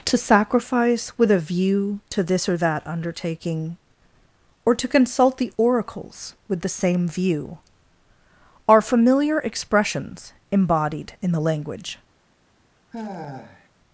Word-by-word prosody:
To 250 - +3
sacrifice 235 +1 +2
with 230 -2 +4
a 200 - +5
view 195 +4 -2
to 200 - -1
this 185 +2 -1
or 180 - 0
that 165 -3 -1
undertaking, 165 0 -6 0.9
or 235 +2 +4
to 255 - -3
consult 260 -1 +3
the 250 - -4
oracles 230 -1 -2
with 190 -4 -3
the 190 - -4
same 180 -1 0
view, 175 0 -4 1.1
are 220 0 +9
familiar 260 +7 +3
expressions 210 -4 -2 0.2
embodied 165 -6 0
in 185 - -1
the 165 - -1
language. 155 -1 -5
200 Hz, 110 wpm, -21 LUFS, 170-235 Hz, 1.1 s, are